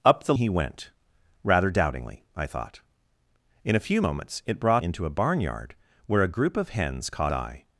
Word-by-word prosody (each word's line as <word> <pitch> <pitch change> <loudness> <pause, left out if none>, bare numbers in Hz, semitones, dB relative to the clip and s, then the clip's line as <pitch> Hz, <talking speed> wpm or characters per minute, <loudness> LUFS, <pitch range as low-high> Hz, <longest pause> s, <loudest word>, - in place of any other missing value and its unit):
Up - - +7
the 150 - +3
he 120 -5 +2
went, 85 -8 -3 0.5
rather 95 +1 +5
doubtingly, 65 -8 -1
I - - -3
thought. - - -9 0.8
In 110 - +1
a 110 - +2
few 210 +3 +2
moments 75 - -2
it - - -2
brought 115 -1 +4
into 85 -5 -3
a - - -3
barnyard, - - -1 0.3
where 105 -1 +4
a 95 - +3
group 130 - 0
of 200 -4 -1
hens 70 - -3
caught 75 -1 -2
eye. 65 -2 -5
90 Hz, 185 wpm, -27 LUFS, 70-115 Hz, 0.8 s, Up